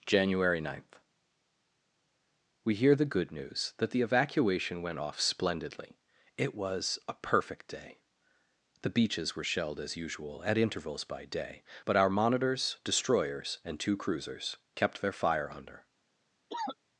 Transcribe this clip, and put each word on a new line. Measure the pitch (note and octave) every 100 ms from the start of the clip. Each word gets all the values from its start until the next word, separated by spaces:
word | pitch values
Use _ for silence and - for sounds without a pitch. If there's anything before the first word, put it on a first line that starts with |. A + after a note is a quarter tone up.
January | - G2+ G2 F#2 F#2 E2+
ninth. | D#2 - _ - _ _ _ _ _ _ _ _ _ _ _ _ _ _ _ _
We | A2+
hear | G#2 C3
the | C#3+
good | D3 F#2+ E2
news | D#2 C#2 - - -
that | A2
the | B2
evacuation | A#2 B2 C3+ - A2 F#2 - F2
went | F2 D#2+
off | D2+ -
splendidly. | - - F2+ E2 D2+ - - - _ _ _ -
It | C#3
was | G#2 F#2+ F#2 - - -
a |
perfect | - - G#2 - - -
day. | D2 - - _ _ _ _ _ _ _ _
The | -
beaches | A#2+ A2 - D#2+ -
were |
shelled | D2+ - D#2 D2+
as | D2 E2+
usual | D#2+ - D2+ D2 F2+
at | G#2+
intervals | A2+ F#2 D#2 C#2+
by | - C#2 C#2+
day, | - D2+ - - -
but | - G2+
our | F#2+
Monitors, | G2 A2+ B2 C3 C3 - -
destroyers | - - - A2+ D2 C#2+ - - E2
and | D#2
two | - G2+
cruisers | - D#2 C2+ C2 - - _ -
kept | G#2 -
their | G2+
fire | - E2+ D#2+ C#2+
under. | C#2+ C2 - _ _ _ _ _ _ _ B5 G#5+ - _